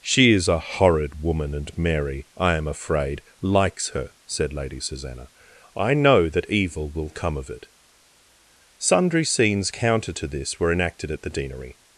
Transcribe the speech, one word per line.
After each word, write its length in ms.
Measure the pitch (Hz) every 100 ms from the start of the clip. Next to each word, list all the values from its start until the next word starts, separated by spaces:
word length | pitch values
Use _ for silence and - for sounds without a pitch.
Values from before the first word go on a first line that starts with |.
"She 280 | - - 123
is 160 | 104 87
a 100 | 82
horrid 640 | - - 95 80 73 73
woman, 320 | 80 80 73
and 180 | 73 73 -
Mary. 500 | 85 78 71 69 -
I 200 | - 92
am 120 | 80 76
afraid, 540 | 76 - 78 69 73 - _
likes 500 | 95 98 95 - -
her," 240 | - 64 _
said 260 | - - 73
Lady 280 | 73 67 65
Susanna. 500 | - 67 67 62 62 _ - - -
"I 180 | - 104
know 340 | 147 143 120 85
that 220 | 87 -
evil 400 | 104 92 80 76
will 220 | 78 76
come 260 | - 85 73
of 140 | 65
it." 160 | 60 - _ _ _ _ _ _ _ _ _ _ _
Sundry 440 | - 180 185 165
scenes 460 | 156 - 110 101 95
counter 460 | - 117 113 -
to 160 | 85 73
this 320 | 69 67 -
were 100 | 85
enacted 400 | 87 87 - 73
at 120 | 78
the 60 | -
deanery. 500 | - 67 65 65 - _